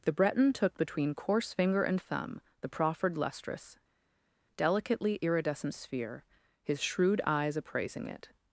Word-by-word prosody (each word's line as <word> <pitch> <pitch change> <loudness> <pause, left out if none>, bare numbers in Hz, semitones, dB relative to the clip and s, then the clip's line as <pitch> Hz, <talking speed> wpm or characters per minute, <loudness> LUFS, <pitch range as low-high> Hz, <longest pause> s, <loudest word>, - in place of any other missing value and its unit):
The - - +3
Breton 205 - +5
took 195 -8 0
between 150 -2 0
coarse 210 +9 0
finger 190 +1 +3
and 185 -1 +1
thumb 75 - -6 0.2
the - - -6
proffered 160 +2 0
lustrous, 145 - -6 0.8
delicately 210 +5 +1
iridescent 155 -4 0
sphere, 120 -4 -7 0.4
his 145 -1 -2
shrewd 185 +3 +3
eyes 150 0 +1
appraising 155 - -4
it. - - -12
165 Hz, 135 wpm, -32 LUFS, 150-195 Hz, 0.8 s, Breton